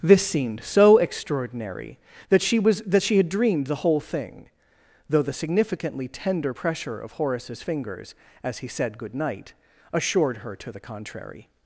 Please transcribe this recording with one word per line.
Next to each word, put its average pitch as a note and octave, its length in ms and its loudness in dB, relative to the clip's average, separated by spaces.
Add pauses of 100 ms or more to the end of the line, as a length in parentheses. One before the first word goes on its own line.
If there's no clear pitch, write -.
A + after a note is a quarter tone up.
This F#3 220 8
seemed A#2 380 -2
so G#3 340 8
extraordinary A#2 1000 -4 (300)
that G3+ 120 6
she - 160 0
was G#3 240 4
that F#3+ 220 2
she G#3+ 140 2
had F3+ 120 4
dreamed F#3+ 380 0
the C#3+ 140 -4
whole D#3+ 180 2
thing, A#2+ 500 -8 (580)
though D3+ 140 4
the C3+ 120 -4
significantly D#3+ 760 -2
tender D3 480 -4
pressure C3+ 480 -6
of A2+ 120 -14
Horace's B2+ 480 -4
fingers, G#2+ 540 -8 (300)
as B2+ 160 -6
he B2+ 80 -10
said A2+ 320 -4
good A2 160 -10
night, C3+ 400 -6 (380)
assured D3+ 460 0
her G2+ 180 -10
to - 140 -12
the - 100 -14
contrary. - 680 -14 (180)